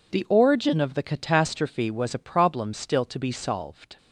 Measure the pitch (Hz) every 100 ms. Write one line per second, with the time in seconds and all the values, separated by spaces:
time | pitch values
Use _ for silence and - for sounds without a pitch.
0 | _ 190 - 208 254 285 294 160 139 135
1 | - 151 - 160 156 - 151 - 113 110
2 | 123 123 - 175 175 139 107 107 - 139
3 | 123 131 127 120 - 101 76 - - -
4 | _